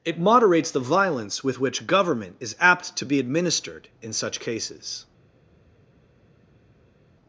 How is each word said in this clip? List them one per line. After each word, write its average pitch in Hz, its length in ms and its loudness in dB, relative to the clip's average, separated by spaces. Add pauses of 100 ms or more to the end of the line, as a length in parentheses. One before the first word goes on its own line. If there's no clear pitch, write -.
It 165 160 -4
moderates 190 520 6
the 147 80 0
violence 139 640 0
with 127 160 -2
which 123 260 -2
government 139 540 0
is 117 220 -10
apt 180 340 4
to - 100 -6
be 139 140 0
administered 131 680 -4 (100)
in 110 140 -12
such 107 260 -6
cases. - 680 -10 (2250)